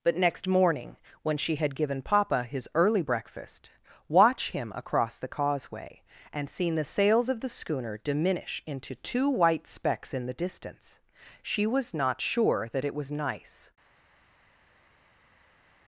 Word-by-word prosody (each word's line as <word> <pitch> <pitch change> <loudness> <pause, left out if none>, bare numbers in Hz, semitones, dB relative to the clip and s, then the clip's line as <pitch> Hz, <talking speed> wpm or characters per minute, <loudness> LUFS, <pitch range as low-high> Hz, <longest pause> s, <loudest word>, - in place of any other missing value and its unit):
But 170 - +3
next 180 +1 +1
morning, 185 -3 +2 0.2
when 155 -1 -1
she 160 +2 +1
had 150 -2 -1
given 140 -2 -2
papa 205 -5 +2
his 130 +1 -3
early 185 +4 +4
breakfast, 120 -8 -5 0.4
watch - - +6
him - - -5
across - - -1
the - - -6
causeway, 145 -2 -4 0.3
and 145 -2 -3
seen 170 -2 +1
the 155 -1 0
sails 215 - +4
of 255 -4 -1
the 260 - -4
schooner 125 - 0
diminish 150 - -1
into 135 -3 -6
two 255 - +1
white 170 - +2
specks - - +1
in 125 -2 -4
the 125 - -4
distance, 175 +8 -3 0.4
she 210 0 0
was 255 -2 0
not 130 -5 -1
sure 225 - +2
that 135 +1 -3
it 145 - -3
was 145 -1 -4
nice. 150 0 -3
155 Hz, 145 wpm, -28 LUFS, 140-185 Hz, 0.4 s, watch